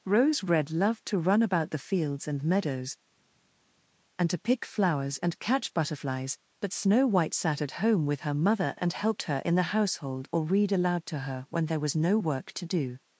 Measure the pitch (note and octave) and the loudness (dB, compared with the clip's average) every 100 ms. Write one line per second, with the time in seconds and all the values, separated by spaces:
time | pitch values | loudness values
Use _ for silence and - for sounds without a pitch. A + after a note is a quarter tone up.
0 | F#3+ G#3 C#4+ D4 F3+ E3 D3 D#3+ G3+ A3+ | 2 4 4 2 2 0 2 0 0 -2
1 | - F#3+ D#3+ G#3+ A3+ F3 D#3 D3 - F#3+ | -2 0 2 2 2 0 0 -4 -2 0
2 | D3+ C#3+ - C#3+ D3+ F#3+ D#3 C3 C3 - | 0 -2 -4 -2 2 2 0 -4 -6 -12
3 | _ _ _ _ _ _ _ _ _ _ | _ _ _ _ _ _ _ _ _ _
4 | _ - E3+ F3 - B3 - - F#3+ C#3+ | _ -2 0 0 0 -2 -2 0 2 2
5 | C#3 C#3+ F3 - - C4 - - D3+ D3 | -2 -2 -4 -4 -2 -2 0 -2 -2 -4
6 | C#3 C3 C3 - _ _ F#3+ - G3 A3 | -4 -4 -6 -10 _ _ -8 -2 2 4
7 | C4+ G3 D#3+ - F3 D3 C#3+ - G#3+ G#3 | 4 2 2 0 -2 0 -2 0 2 2
8 | D3 C#3+ D3+ D3 F3 G#3+ D3 - F3 - | 2 0 -2 2 2 2 0 -2 -4 0
9 | A3 A3 - C#3 - F3 E3+ G#3 G3+ - | -2 -2 -2 -2 2 0 2 0 0 -2
10 | C#3 C3 C3 E3 D#3 G3 G3+ F#3+ F3+ F3 | -6 -6 -4 -2 2 2 2 2 2 0
11 | - C#3+ C3+ C3 B2+ E3 D#3+ D#3 D3 D3+ | -4 -6 -4 -6 -4 -2 0 0 0 0
12 | E3 A3 E3 C3+ - - E3+ F3 C3 B2 | 2 2 0 -2 -6 -12 -4 -2 -2 -6
13 | _ | _